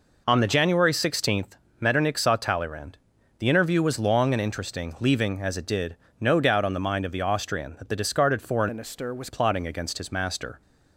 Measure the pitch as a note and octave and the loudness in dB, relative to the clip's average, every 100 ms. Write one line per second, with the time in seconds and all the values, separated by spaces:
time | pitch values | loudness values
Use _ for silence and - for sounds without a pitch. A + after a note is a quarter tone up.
0 | _ _ - A#2+ A2 C#3+ E3 F3 F3 D3+ | _ _ 2 4 4 4 4 4 2 2
1 | E3 - - G2+ F#2+ - _ _ A2+ C3 | -2 -2 0 -2 -4 -14 _ _ 0 2
2 | D3+ D3 B2 A2+ - F2 E2 D2+ D2+ - | 2 2 2 2 0 -2 -4 -8 -14 -18
3 | _ _ _ _ A2+ E3+ E3 E3+ D#3+ B2+ | _ _ _ _ 2 4 4 2 0 2
4 | G#2+ A2+ B2+ A#2+ G#2 - F#2+ F2+ E2+ E2 | 2 4 4 2 -2 -4 -8 -6 -8 -2
5 | B2 C3 G#2+ G2 F#2+ F2+ E2 G2+ E2+ E2+ | 0 2 0 -2 -4 -6 -4 -4 -4 -8
6 | _ _ A2 E3 C3 G#2 G2 F#2 F#2+ G2 | _ _ 0 2 4 2 2 0 -2 -2
7 | F#2+ F#2 F#2 G#2 - F#2 C2+ F2 - G2+ | -4 -4 -2 -2 -2 -6 -8 -14 -8 -4
8 | G#2 - C#3 C3 - A#2 G#2+ A2+ - - | -2 0 2 0 -2 -2 -2 -4 -12 -10
9 | B2 B2 C3 - A#2 F#2+ E2+ E2 E2+ - | -10 -8 -12 0 0 0 -4 -6 -8 -8
10 | F#2 F#2+ F#2 - A#1+ - _ _ _ | -6 -4 -4 -6 -10 -14 _ _ _